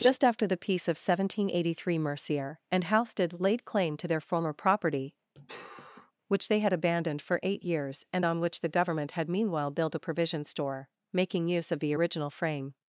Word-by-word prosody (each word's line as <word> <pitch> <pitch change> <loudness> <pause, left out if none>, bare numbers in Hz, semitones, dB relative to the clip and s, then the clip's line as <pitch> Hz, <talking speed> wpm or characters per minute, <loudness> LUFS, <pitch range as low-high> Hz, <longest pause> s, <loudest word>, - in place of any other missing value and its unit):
Just 255 +3 +6
after 235 -3 +5
the 190 -1 +1
peace 180 0 -1
of 170 -3 +1
seventeen 195 +3 +1
eighty 170 -1 0
three 175 -3 -1
Mercier 145 0 -3
and 185 -1 +2
Halsted 200 -4 +1
laid 200 +6 +2
claim 175 -8 0
to 175 - -3
their 165 -2 +1
former 165 0 -1
property, 155 -5 +1 1.1
which 200 -1 +2
they 215 -1 +3
had 205 -2 +3
abandoned 170 -3 +1
for 175 +3 0
eight 195 +1 -2
years 145 -5 -2
and 180 -1 +2
on 165 0 +2
which 170 0 0
the 165 -1 -3
government 165 -5 +1
had 165 -3 -2
meanwhile 170 -6 0
built 160 +2 -1
a - - -1
provision 165 -2 -1
store, 135 -2 -4 0.2
making 185 -2 0
use 175 -1 0
of 160 - -1
the 150 -1 0
original 155 -2 0
frame. 145 -5 -3
170 Hz, 190 wpm, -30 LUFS, 155-185 Hz, 1.1 s, Just